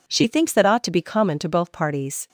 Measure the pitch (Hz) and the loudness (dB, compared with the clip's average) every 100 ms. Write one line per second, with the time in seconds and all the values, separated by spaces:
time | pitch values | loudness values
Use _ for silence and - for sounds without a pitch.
0 | _ - 233 302 330 - 196 233 - 175 | _ 0 0 2 2 4 4 2 0 -2
1 | - 214 202 147 165 170 175 - 156 143 | 0 0 0 -2 -2 -2 -4 -4 -4 -4
2 | 135 - - | -6 -8 -10